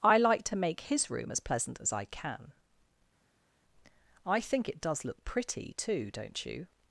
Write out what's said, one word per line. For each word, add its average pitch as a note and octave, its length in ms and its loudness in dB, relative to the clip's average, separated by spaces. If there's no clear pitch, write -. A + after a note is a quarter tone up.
I G#3+ 140 10
like A3+ 280 6
to - 100 -4
make F3 260 0
his - 300 -2
room A#2+ 200 -4
as - 120 -2
pleasant - 400 -2
as A2 100 -2
I G#2 140 -2
can. - 480 -8
I G#3 160 2
think C4 260 0
it - 140 -6
does D#3 240 -2
look - 180 -6
pretty, - 540 -4
too; C3+ 340 -2
don't - 340 -8
you A#2+ 200 -8